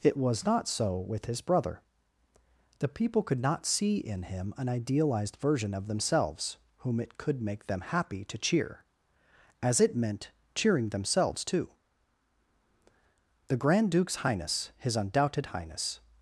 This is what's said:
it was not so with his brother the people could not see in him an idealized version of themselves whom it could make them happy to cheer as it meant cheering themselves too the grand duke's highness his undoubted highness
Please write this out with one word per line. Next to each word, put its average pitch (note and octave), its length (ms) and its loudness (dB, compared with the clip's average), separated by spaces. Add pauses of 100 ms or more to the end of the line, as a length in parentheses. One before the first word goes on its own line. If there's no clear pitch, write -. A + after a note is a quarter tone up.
it - 160 6
was B2 280 2
not A3+ 220 2
so F#2+ 300 0
with G2 280 -6
his B2 160 -4
brother E3+ 400 0 (960)
the C#3+ 80 0
people A#3 340 0
could C3+ 180 0
not C#3 260 0
see G#3 320 2
in F#2+ 260 -6
him F#2+ 340 -6
an C3 100 -4
idealized B2 680 0
version A#2+ 380 0
of G2 140 -6
themselves G#2+ 720 -2 (200)
whom A#2+ 220 -2
it - 180 -8
could C#3 240 -2
make G#2 260 -4
them F#2+ 140 -2
happy G2+ 440 -4
to - 120 -10
cheer - 460 -2 (800)
as B2 160 4
it A3 160 4
meant A2 360 -2 (240)
cheering C#3+ 340 2
themselves G#2 560 0
too E3+ 240 0 (1800)
the C3 80 2
grand F3+ 340 4
duke's F3 260 2
highness - 600 -2
his A#2 180 -2
undoubted C#3 520 0
highness - 540 -8 (220)